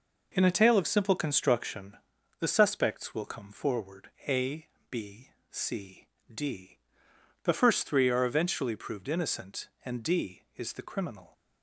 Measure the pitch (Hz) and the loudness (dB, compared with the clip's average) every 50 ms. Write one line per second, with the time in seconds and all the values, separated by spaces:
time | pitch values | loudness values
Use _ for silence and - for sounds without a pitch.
0 | _ _ _ _ _ _ - 185 185 185 175 - 214 233 233 202 160 - - 208 | _ _ _ _ _ _ 2 4 4 4 6 6 6 6 6 4 2 2 0 0
1 | 185 - 185 185 - 151 143 - - 143 123 113 - - - 104 98 98 101 - | 2 2 2 2 2 -2 -2 0 4 4 2 2 0 -10 -10 -10 -12 -14 -18 -20
2 | _ _ _ _ _ _ _ _ 165 151 - - 214 196 - _ 135 110 - - | _ _ _ _ _ _ _ _ -6 -2 4 4 4 4 4 _ -2 -2 -2 -4
3 | - - - 110 104 - - 110 101 101 101 - - 143 127 120 98 95 98 95 | -14 -8 -8 -8 -8 -6 -10 -12 -12 -16 -14 -4 -2 0 0 0 -4 -8 -16 -20
4 | - - _ _ - - 135 131 127 131 147 160 - _ _ _ _ _ - 120 | -20 -20 _ _ -6 -2 -2 -2 -2 -4 -6 -8 -12 _ _ _ _ _ -6 -6
5 | 104 101 101 113 127 _ _ _ _ _ - - - - 127 107 98 95 92 - | -6 -8 -14 -20 -20 _ _ _ _ _ -10 -10 -6 -6 -6 -6 -6 -10 -18 -20
6 | _ _ _ _ _ _ 113 110 147 143 117 95 92 - _ _ _ _ _ _ | _ _ _ _ _ _ -10 -6 -6 -6 -6 -8 -12 -20 _ _ _ _ _ _
7 | _ _ _ _ _ _ _ _ _ - 160 - - 240 - - - - 151 139 | _ _ _ _ _ _ _ _ _ 0 2 6 4 4 4 4 -2 2 2 4
8 | 131 127 123 123 127 123 120 151 175 175 - - 143 120 110 - - - 110 101 | 4 4 4 2 0 2 2 0 0 0 -2 -2 -2 -2 -4 -4 -6 -8 -8 -6
9 | 92 135 156 180 165 - - - 98 95 - - - _ _ _ _ 131 120 120 | -4 -4 -2 -2 -2 -2 -4 -8 -8 -12 -14 -14 -14 _ _ _ _ -8 -8 -4
10 | 110 151 180 175 120 92 92 - _ _ _ - 120 - - - - - - 196 | -2 0 0 0 0 -4 -8 -18 _ _ _ -10 -10 -8 -8 -12 -12 -8 -6 -6
11 | 185 143 107 - - - _ _ _ _ _ _ | -6 -6 -8 -12 -18 -20 _ _ _ _ _ _